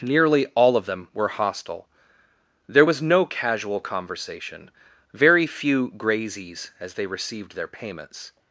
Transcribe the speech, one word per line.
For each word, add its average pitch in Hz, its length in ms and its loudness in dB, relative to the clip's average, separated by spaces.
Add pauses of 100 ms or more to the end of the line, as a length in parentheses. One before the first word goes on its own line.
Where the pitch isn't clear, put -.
Nearly 147 540 4
all 123 200 6
of 101 100 0
them 90 280 -8
were 104 160 -2
hostile. 92 580 -6 (800)
There 139 180 6
was 151 180 4
no 170 240 4
casual 107 560 -4
conversation, 87 880 -10 (420)
very 165 340 6
few 139 500 -2
"Grazies" 101 800 -4
as 92 160 -12
they 101 120 -6
received 95 480 -10
their 87 120 -8
payments. - 680 -14 (180)